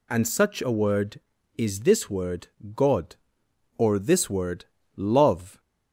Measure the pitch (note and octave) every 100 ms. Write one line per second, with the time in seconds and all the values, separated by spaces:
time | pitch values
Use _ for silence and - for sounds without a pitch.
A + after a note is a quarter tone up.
0 | _ A#2 A2+ - G3+ - B2+ A2 G#2 G2+
1 | G#2 - _ _ _ - A2+ G2 C3+ A3
2 | - G2 F2+ F2+ - _ G2+ G#2 C#3+ A2
3 | D#2+ - _ _ _ _ _ - A2+ G#2
4 | G#2 - - G2 F2+ F2 - _ _ -
5 | G2+ B2 D3 F2 F#2 - _ _ _